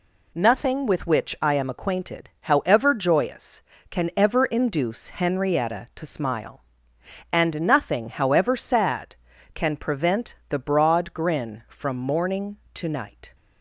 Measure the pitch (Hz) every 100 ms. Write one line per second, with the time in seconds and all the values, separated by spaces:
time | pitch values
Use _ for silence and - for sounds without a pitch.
0 | _ _ _ 165 202 254 262 262 269 180
1 | 170 151 - - 151 143 131 127 - 185
2 | 180 - - _ - 147 - 208 277 240
3 | 175 156 123 - - - _ - _ -
4 | 170 - 202 247 262 233 247 170 120 -
5 | - - 180 185 190 165 117 104 120 -
6 | 151 - 139 117 104 - _ _ _ _
7 | - - - 170 170 151 175 285 - 131
8 | 113 - 135 147 190 170 - 240 180 123
9 | - - _ - - - 160 147 - 139
10 | 170 208 233 - _ 139 135 147 156 170
11 | 175 - 165 151 113 110 _ - 143 127
12 | 127 156 180 190 202 208 _ - 165 147
13 | 104 _ - _ _ _